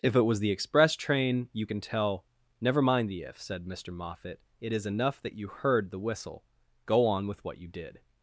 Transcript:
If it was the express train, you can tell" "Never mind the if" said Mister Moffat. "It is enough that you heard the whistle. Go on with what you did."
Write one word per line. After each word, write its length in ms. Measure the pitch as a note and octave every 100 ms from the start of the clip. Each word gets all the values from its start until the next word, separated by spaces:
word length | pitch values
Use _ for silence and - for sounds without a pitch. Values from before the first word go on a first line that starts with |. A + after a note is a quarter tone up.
If 140 | C3
it 60 | A#2+
was 180 | A2+ G#2+
the 120 | G#2
express 440 | F#2+ - D3 D#3
train, 540 | - - C#3 C3 B2+ A#2+
you 140 | A2
can 160 | G#2+ G#2
tell" 420 | - A2+ G#2 F#2+ _ _ _ _
"Never 200 | A#2+ C#3+
mind 280 | C3 B2+ A2
the 140 | F#2
if" 180 | C2+ -
said 260 | - F#2 F2
Mister 240 | F2+ -
Moffat. 480 | F2 E2+ E2 F#2+ E2 _ _
"It 100 | A2+
is 160 | A2 G2+
enough 340 | G#2 C3 -
that 120 | -
you 160 | G#2+ G2
heard 420 | - C#3 A#2+ F#2+
the 80 | G2
whistle. 460 | G#2+ G#2+ - - _ _ _ _
Go 200 | - A2+
on 220 | A#2 G2 G2+
with 160 | G2+
what 140 | - C#2+
you 100 | E2+
did." 320 | F2 D2+ - _ _